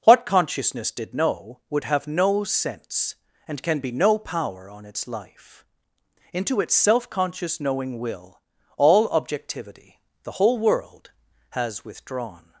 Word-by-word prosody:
What 240 +2 +10
consciousness 185 -8 +1
did - - -9
know 120 +4 -2
would 145 -1 -1
have 145 0 -1
no 190 +6 +2
sense - - -1 0.3
and 145 -4 -7
can 160 -3 0
be 130 -2 -5
no 205 - +4
power 160 - -5
on 105 +1 -16
its 105 +2 -6
life. 110 -5 -12 0.7
Into 195 +9 -1
its - - +2
self 235 +3 +5
conscious 180 -2 -3
knowing 135 -4 -3
will, 95 -6 -8 0.4
all 180 +10 +7
objectivity, - - -5 0.2
the - - -9
whole 220 +6 +3
world, 220 -1 -1 0.4
has 115 -4 -4
withdrawn. 115 -11 -9
150 Hz, 140 wpm, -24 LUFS, 120-195 Hz, 0.7 s, What